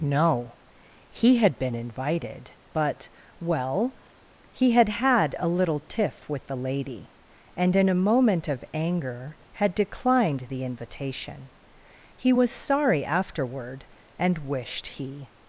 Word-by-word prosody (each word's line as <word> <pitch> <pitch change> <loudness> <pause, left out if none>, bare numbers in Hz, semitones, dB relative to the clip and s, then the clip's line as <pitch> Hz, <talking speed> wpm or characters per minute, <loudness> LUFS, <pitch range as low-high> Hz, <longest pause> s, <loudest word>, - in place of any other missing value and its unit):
"No. 140 -5 +1 0.6
He 245 +2 +5
had 200 - +3
been 130 -2 -2
invited, 130 +8 -5 0.2
but, 155 -2 -2 0.3
well, 170 - -1 0.6
he 255 -1 +3
had 235 -2 +6
had 240 +3 +3
a 175 - -2
little 170 -3 +1
tiff 205 +7 -3
with 145 -3 -6
the 135 - -5
lady, 130 -3 -5 0.4
and 180 +1 +2
in 195 0 +5
a 190 - +3
moment 200 -2 +3
of 140 -5 -4
anger 155 -4 -4 0.2
had 205 -4 0
declined 210 - +1
the 130 -1 -5
invitation. 130 +1 -8 0.7
He 255 0 +4
was 250 -1 +5
sorry 275 - +2
afterward 135 -6 -4 0.3
and 180 -1 +1
wished 140 -5 -5
he 135 -3 -11
155 Hz, 130 wpm, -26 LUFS, 130-205 Hz, 0.7 s, had